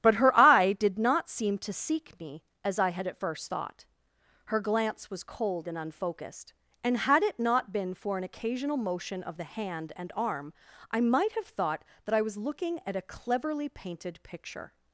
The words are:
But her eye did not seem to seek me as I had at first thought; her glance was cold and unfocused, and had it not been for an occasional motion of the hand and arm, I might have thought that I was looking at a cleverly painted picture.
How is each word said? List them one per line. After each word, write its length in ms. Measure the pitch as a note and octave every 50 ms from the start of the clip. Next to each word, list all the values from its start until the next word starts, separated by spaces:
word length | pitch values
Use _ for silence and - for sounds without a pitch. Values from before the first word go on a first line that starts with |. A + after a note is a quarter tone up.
But 140 | - A3+ G#3+
her 220 | G3+ C4 C4 -
eye 360 | - B3+ D4+ C4+ G#3 F#3 F#3+ G3+
did 240 | - G#3+ G3+ F#3
not 320 | G#3+ A3 A#3+ C#4+ E4 - -
seem 280 | - - A3+ G#3 G3+ G3
to 140 | - G#3+ F#3+
seek 460 | - - - D#4 D#4 _ - - _
me 240 | E3 D3+ C#3 E3 _ _ _ _ -
as 160 | G3+ F#3 G#3+
I 100 | F#3+ F3+
had 180 | E3+ F3+ F#3+
at 140 | F3+ - _
first 320 | - E3+ D#3 - - -
thought; 380 | F3 E3 - - - - - _ _ _ _ _ _ _ _ _ _ _ _
her 140 | - A3 G#3+
glance 480 | G3 G#3 G#3+ A3+ A3+ A3 G#3 - - -
was 140 | G3 F3+
cold 440 | - - - - A3+ G3+ F3+ F3 D#3+
and 120 | F3 E3 E3
unfocused, 760 | D#3 D#3+ D#3 _ F#3+ F3 E3 - D3 - - - - - _ _ _ _ _ _
and 160 | - A#3+ B3 A3
had 240 | D#3+ A3 C#4 D#4+
it 160 | G#4 G#4+ - -
not 340 | A#3 A#3 A#3 B3+ B3 -
been 220 | F#3 G#3 F#3+ F#3 F#3+
for 240 | - - G3+ G3 F#3
an 40 |
occasional 540 | F#3 F#3 - - - A3+ B3 B3 C4+ C#4+ D4
motion 460 | C4+ A3 F#3+ F3+ F3 - - G3 F#3
of 160 | - - E3
the 80 | E3 E3
hand 480 | D3 - G#3+ G#3 F#3+ E3+ D#3+ D#3+ D#3 -
and 180 | - F3+ F3 -
arm, 360 | - A#3 A3 E3 C#3 C#3+ D3+ - _ _ - - - - _
I 100 | - A3+
might 320 | A#3+ A#3 A#3+ C#4 F#4+ A4
have 140 | - A4+ F#4+
thought 380 | - _ - F#3 D#3 D#3 - - _ - _ _
that 80 | - A3
I 80 | A3
was 140 | A3 A3 G3
looking 440 | G#3 G#3 C#4+ D4 - F4+ E4+ F4 - -
at 120 | G3+ F#3
a 60 | F#3+
cleverly 640 | - - - - - A#3+ A#3+ B3+ B3 D4+ D4+ D4 D4 C#4
painted 500 | _ - - F#3 E3+ - - F3+ E3 - _
picture. 500 | - - - _ - - - - - _ _ _ _